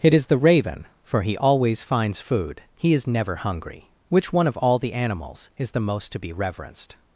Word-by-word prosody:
"It 160 -1 +7
is 155 -4 +4
the 150 - +3
raven, 160 +2 +4 0.2
for - - -1
he 105 -2 -3
always 130 -5 +3
finds 110 -6 -1
food; - - -3
he 165 -1 +2
is 140 -5 +1
never 110 -7 -1
hungry. 85 -1 -8 0.2
Which 185 0 +2
one 175 -2 +4
of 145 - -2
all 125 0 +3
the 125 -3 -5
animals 105 - -5
is 130 -6 -4
the 125 - -2
most 105 -2 -4
to - - -6
be 90 -3 -10
reverenced? 95 0 -7
120 Hz, 210 wpm, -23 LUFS, 100-140 Hz, 0.2 s, It